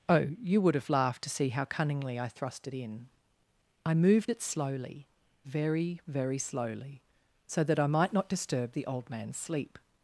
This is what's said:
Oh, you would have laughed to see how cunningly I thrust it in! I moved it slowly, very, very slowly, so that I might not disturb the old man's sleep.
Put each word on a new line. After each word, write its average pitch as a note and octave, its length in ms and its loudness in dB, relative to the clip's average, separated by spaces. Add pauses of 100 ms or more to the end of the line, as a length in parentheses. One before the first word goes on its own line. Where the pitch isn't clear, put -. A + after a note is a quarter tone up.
Oh, D3+ 180 6 (140)
you G3+ 200 2
would E3+ 140 4
have C#3 140 -2
laughed C3 340 2
to - 60 -8
see C3+ 200 -2
how C3+ 160 -2
cunningly C#3 540 -2
I A#2+ 80 -2
thrust - 400 -8
it C3 80 -10
in! A#2+ 340 -10 (760)
I D#3+ 100 2
moved G3+ 380 6
it A#3 120 -4
slowly, C#3 680 -6 (380)
very, D#3 640 -2
very C3+ 300 -2
slowly, B2 640 -6 (460)
so - 160 0
that D3+ 160 2
I C#3+ 80 4
might D#3 260 2
not F#3+ 160 0
disturb B2 440 -2
the C#3 140 -4
old B2+ 220 -6
man's A2+ 280 -8
sleep. - 420 -6 (240)